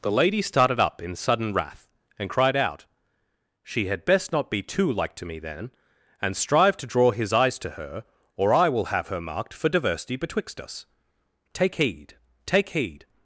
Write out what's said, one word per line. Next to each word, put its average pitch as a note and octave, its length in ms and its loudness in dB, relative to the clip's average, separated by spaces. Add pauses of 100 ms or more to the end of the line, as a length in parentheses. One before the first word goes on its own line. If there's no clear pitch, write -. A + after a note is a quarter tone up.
The G#2 100 -2
Lady F#3 300 2
started B2+ 380 2
up F#2 220 0
in F2+ 140 -6
sudden A2+ 380 -2
wrath, D#2+ 340 -4 (300)
and G2 120 -6
cried C3 260 2
out: G#2 300 -2 (760)
"She A2 220 -2
had F#2+ 200 -4
best F#3 260 2
not D3 180 -2
be G2+ 140 -2
too F#3+ 280 0
like F#2 240 -2
to - 100 -12
me E2 120 -8
then, D#2 340 -10 (500)
and G2 140 -2
strive F3+ 420 4
to B2+ 100 -10
draw B2 240 4
his G#2+ 200 -2
eyes B2+ 280 2
to F2 120 -8
her, D#2 320 -10 (320)
or G2 180 4
I E3 160 4
will A#2 160 0
have F2+ 240 -2
her F#2 120 -4
marked E2 320 -8
for - 160 -2
diversity B2+ 460 -2
betwixt - 440 -6
us. - 260 -14 (680)
Take F#3 220 0
heed, E2 400 -2 (300)
take G3+ 240 2
heed!" F2+ 360 -4 (200)